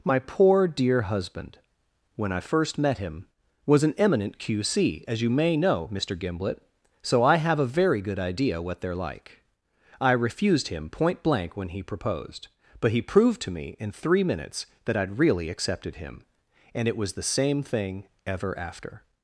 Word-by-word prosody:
My 135 - +3
poor 190 +8 +5
dear 125 -6 +2
husband, 95 -3 -6 0.6
when 105 -3 -3
I 90 - -2
first 160 - -1
met 140 -4 +2
him, 90 -2 -9 0.4
was 145 +1 +6
an 155 - +3
eminent 175 - +2
Q 105 -2 -3
C, 185 - 0
as 115 -2 -3
you 120 - +2
may 155 +7 +3
know, 180 -1 +1
Mister 100 0 -3
Gimblet, 90 -1 -5 0.4
so 125 - +3
I 160 - +7
have 165 -1 +2
a 135 -1 -1
very 180 - +4
good 100 0 -5
idea 90 0 -2
what 90 0 -7
they're 90 -1 -5
like. 90 0 -9 0.6
I 130 -1 +5
refused 125 - +1
him 80 -3 -8
point 170 - 0
blank 135 - 0
when 95 -3 -7
he 95 +2 -9
proposed, - - -7 0.3
but 120 - +2
he 120 +1 +1
proved 215 - +4
to 95 - -5
me 75 -5 -10
in 105 -2 -7
three 185 - +2
minutes 175 - -4 0.2
that 115 - -1
I'd 100 +1 -2
really 85 - +3
accepted - - -4
him; - - -14 0.5
and 115 -1 -2
it 115 - 0
was 100 -4 -4
the - - -2
same 140 +1 +2
thing 100 -7 -5 0.2
ever 95 -1 -5
after. - - -11
120 Hz, 185 wpm, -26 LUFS, 95-155 Hz, 0.6 s, I